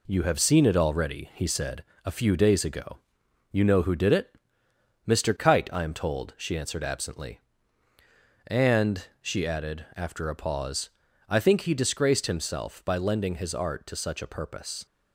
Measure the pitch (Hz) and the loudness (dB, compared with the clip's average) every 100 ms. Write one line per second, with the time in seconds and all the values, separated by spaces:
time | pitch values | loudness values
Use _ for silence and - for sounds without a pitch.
0 | - 95 87 80 - 156 135 87 80 78 | 0 0 0 0 4 6 6 6 2 0
1 | 80 78 - - 87 - 69 64 - _ | -4 -6 -14 -6 -4 -2 -4 -8 -16 _
2 | - - 113 90 104 98 80 71 - - | -10 0 2 4 6 4 0 -6 -12 -16
3 | _ _ _ _ _ 95 101 98 87 82 | _ _ _ _ _ 2 4 4 4 2
4 | 95 180 - _ _ _ _ _ _ _ | 2 2 0 _ _ _ _ _ _ _
5 | - 113 - 98 160 127 - 90 80 76 | 0 2 2 2 4 4 2 -4 -4 -4
6 | 82 69 62 - - 82 73 80 69 69 | -4 -4 -8 -12 -6 -6 -4 -6 -6 -6
7 | - - 69 55 _ _ _ _ _ _ | -8 -10 -12 -14 _ _ _ _ _ _
8 | _ _ _ _ - 120 131 113 107 95 | _ _ _ _ -2 2 4 4 2 -2
9 | - _ - 101 82 78 76 78 - - | -8 _ -6 -2 -2 -2 -4 -8 -12 -8
10 | 87 - 80 73 82 71 67 69 - _ | -8 -6 -6 -4 -4 -4 -4 -6 -10 _
11 | _ _ _ 110 185 202 175 135 123 - | _ _ _ 2 4 2 0 -2 -2 0
12 | 139 135 - 85 - 76 53 - - 90 | 2 2 0 -4 -4 -6 -8 -8 -4 -2
13 | 95 107 95 87 87 - 87 71 - - | 0 0 -2 -4 -6 -4 -4 -6 -10 -8
14 | 87 80 - - 78 - - - - _ | -6 -8 -10 -10 -10 -10 -12 -12 -14 _
15 | _ | _